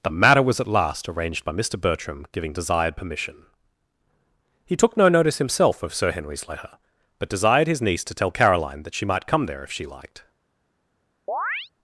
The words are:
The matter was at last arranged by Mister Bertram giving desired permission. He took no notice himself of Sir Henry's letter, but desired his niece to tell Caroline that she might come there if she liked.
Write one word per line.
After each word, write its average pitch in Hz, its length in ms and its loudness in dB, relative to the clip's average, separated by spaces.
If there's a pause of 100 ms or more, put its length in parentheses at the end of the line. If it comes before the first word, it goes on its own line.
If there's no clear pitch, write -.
The 82 60 -2
matter 113 320 6
was 127 180 0
at 127 80 -2
last 92 400 0
arranged 82 380 -6
by 80 60 -4
Mister 90 260 -4
Bertram 85 540 -4
giving 80 220 -6
desired 82 440 -2
permission. - 520 -10 (1200)
He 180 100 -2
took - 220 2
no 190 100 8
notice 165 300 4
himself - 440 0
of 82 120 -8
Sir 90 160 0
Henry's 73 360 -8
letter, - 220 -12 (500)
but - 120 -6
desired 113 360 4
his 156 140 -2
niece 95 240 0
to - 100 -12
tell 95 160 0
Caroline 80 520 2
that - 120 -14
she 104 120 -4
might 95 200 -2
come 151 200 0
there 69 180 -10
if - 80 -14
she 78 140 -8
liked. - 380 -18 (1600)